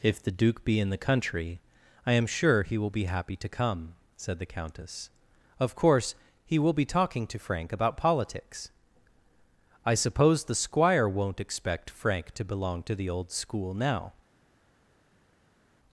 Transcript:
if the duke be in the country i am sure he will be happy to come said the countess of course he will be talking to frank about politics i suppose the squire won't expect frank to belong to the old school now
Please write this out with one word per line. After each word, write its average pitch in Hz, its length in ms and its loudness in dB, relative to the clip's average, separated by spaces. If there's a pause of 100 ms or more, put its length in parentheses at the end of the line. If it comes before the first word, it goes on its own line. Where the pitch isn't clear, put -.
if 107 220 2
the 104 80 0
duke 113 320 2
be 110 160 2
in 101 100 0
the 95 80 0
country 90 640 -2 (460)
i 123 60 4
am 120 120 4
sure 117 380 4
he 107 160 -2
will 104 100 -2
be 101 160 -2
happy 90 300 -4
to - 120 -10
come 87 460 -4 (220)
said 90 240 -6
the 90 80 -8
countess - 640 -12 (480)
of 127 160 0
course 147 400 4 (280)
he 165 140 0
will 156 160 4
be 147 120 2
talking 170 420 -2
to - 100 -10
frank 82 340 -4
about 110 260 0
politics - 760 -2 (1120)
i 117 80 4
suppose 143 520 4
the 120 100 -4
squire 156 520 2
won't 98 320 -2
expect - 520 -6
frank 95 400 -2
to - 140 -8
belong 92 400 -4
to 110 100 -2
the 95 160 -4
old 90 200 -4
school 95 440 -6
now 110 400 -2 (1800)